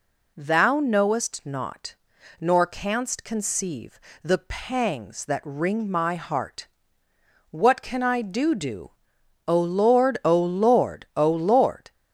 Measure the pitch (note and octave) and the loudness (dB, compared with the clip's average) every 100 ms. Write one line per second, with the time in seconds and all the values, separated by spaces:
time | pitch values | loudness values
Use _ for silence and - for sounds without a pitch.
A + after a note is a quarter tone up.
0 | _ _ _ - C#3+ D#3+ G#3 C#4+ C#4 G#3 | _ _ _ -16 0 4 4 2 2 2
1 | G3+ A3+ - - D3 C#3 A2+ - - _ | 2 0 -4 -10 -10 -6 -8 -10 -18 _
2 | _ _ - - E3 F3+ F3 - G3+ A3 | _ _ -20 -6 2 2 2 -2 -4 -4
3 | B3+ - - A3 G3+ - F#3+ C3 - _ | -4 -10 -8 -6 -4 -6 -6 -8 -12 _
4 | - - D3+ F3+ _ - - B3+ A3+ C3+ | -20 -16 -2 -2 _ -12 -6 -2 -2 -4
5 | G2 - - C#3+ D3+ C#3+ F3 A3 G#3 F3+ | -10 -14 -6 -6 -6 -4 -2 -2 -2 -2
6 | E3 F3 - C#3+ G#2+ - - _ _ _ | -2 -4 -4 -4 -4 -12 -18 _ _ _
7 | _ _ _ _ _ D#3+ A3+ C4 - B3+ | _ _ _ _ _ 2 2 2 -4 -4
8 | B3 B3 G#3 G3 D#4 B3 C#3+ G2+ C#2 _ | -2 -2 -4 -2 -2 -2 -4 -8 -14 _
9 | _ _ _ _ - E3+ E3+ F#3+ A3 B3 | _ _ _ _ 0 0 2 2 4 4
10 | C4 A#3+ D#3+ E3+ F3 F3+ A3+ B3 A#2 - | 2 2 2 4 2 2 4 4 2 -6
11 | - - D3+ E3 E3+ B3+ F3 - - _ | -8 0 2 2 2 4 4 -2 -20 _
12 | _ | _